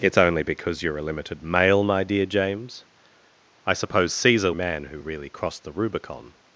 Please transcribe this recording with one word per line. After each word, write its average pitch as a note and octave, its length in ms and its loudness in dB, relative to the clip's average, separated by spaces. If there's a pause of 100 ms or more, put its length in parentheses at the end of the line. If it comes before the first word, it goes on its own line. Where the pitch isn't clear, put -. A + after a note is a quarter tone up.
"It's G2 160 2
only E2+ 240 4
because D#2+ 400 -4
you're D#2 160 -2
a D2+ 60 -6
limited D#2 400 -8
male, F#2 400 4
my G2 200 0
dear G2 220 0
James. G2 600 -4 (800)
I F#2+ 60 2
suppose F2+ 420 2
Caesar G#2+ 360 4
man E2 360 -4
who D#2 120 -14
really D2 320 -10
crossed - 340 -8
the D2 100 -14
Rubicon. D2+ 600 -6 (220)